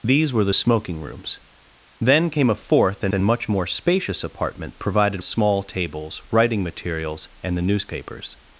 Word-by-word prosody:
These 140 +4 +3
were 110 -3 +3
the 100 0 +3
smoking 105 -10 +2
rooms. 75 - -6 0.6
Then 150 +8 +5
came 145 -5 +2
a 105 - +3
fourth 100 -1 +2
and 95 0 0
and 95 -1 +1
much 115 +4 +2
more 95 -4 0
spacious 175 - +1
apartment, - - -6
provided 100 -2 +1
small 105 -3 +1
tables, 85 -5 -6
writing 115 -3 +3
materials, 80 -2 -5
and 90 -1 -2
the 85 - -2
newspapers. 100 +2 -4
100 Hz, 160 wpm, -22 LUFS, 90-115 Hz, 0.6 s, Then